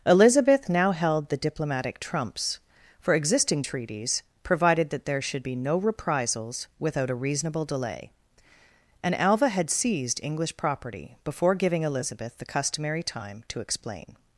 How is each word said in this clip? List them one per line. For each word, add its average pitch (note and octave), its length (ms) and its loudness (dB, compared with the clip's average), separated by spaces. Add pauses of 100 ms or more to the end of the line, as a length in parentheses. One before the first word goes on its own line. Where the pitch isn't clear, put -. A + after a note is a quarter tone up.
Elizabeth B3 600 8
now F3+ 260 4
held D#3 360 2
the C#3+ 80 0
diplomatic C#3 600 -4
trumps; - 580 -6 (420)
for - 140 2
existing D#3 480 2
treaties A#2 640 -6 (220)
provided E3 460 4
that - 140 -6
there C#3 160 -2
should C3 220 -6
be B2+ 140 -6
no C3+ 200 -2
reprisals C#3 920 -2 (100)
without C#3+ 320 -2
a C3 60 -2
reasonable D3 500 -2
delay; C3 460 -6 (920)
and F3 140 0
Alva A3 340 4
had F#3 220 0
seized C#3+ 500 -2
English D#3 340 -4
property A#2 680 -6
before F3 320 0
giving F3 260 0
Elizabeth C3 580 -4
the - 80 -12
customary D3+ 580 -4
time G#2 420 -10
to - 140 -8
explain. - 560 -10 (220)